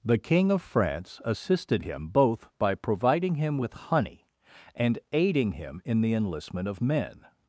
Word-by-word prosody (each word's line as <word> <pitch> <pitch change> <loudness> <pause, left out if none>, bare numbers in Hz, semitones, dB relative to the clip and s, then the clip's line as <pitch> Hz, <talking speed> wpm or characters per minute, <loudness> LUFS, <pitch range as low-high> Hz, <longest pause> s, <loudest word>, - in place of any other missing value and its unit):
The 115 +1 +4
King 180 - +3
of 190 -3 +2
France 95 -6 -2
assisted 165 - 0
him 75 +3 -8
both 115 +3 +3
by 100 -2 +2
providing 130 - +1
him 150 -1 -1
with 120 -4 -3
honey - - -2 0.5
and 120 -1 +1
aiding 150 - +2
him 85 +7 -12
in 115 -1 +1
the 115 0 +2
enlistment 90 -2 -3
of 100 -2 -6
men. 145 +5 -2
115 Hz, 160 wpm, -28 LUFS, 100-150 Hz, 0.5 s, The